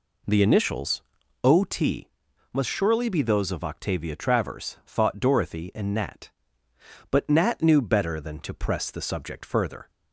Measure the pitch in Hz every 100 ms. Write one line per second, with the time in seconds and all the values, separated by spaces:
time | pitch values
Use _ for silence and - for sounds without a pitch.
0 | _ _ - 104 101 185 - 62 71 -
1 | _ _ _ _ 127 165 196 - 139 62
2 | - _ _ _ _ 131 127 - 196 226
3 | 240 180 113 104 92 87 80 - - 92
4 | 80 76 - 123 73 53 - - _ -
5 | 107 101 127 135 90 82 87 - 101 104
6 | 95 - - _ _ _ _ _ - -
7 | - 143 - 151 196 - 160 151 101 107
8 | 82 78 76 76 - - - 82 - -
9 | - 82 - 69 - 117 87 - - _
10 | _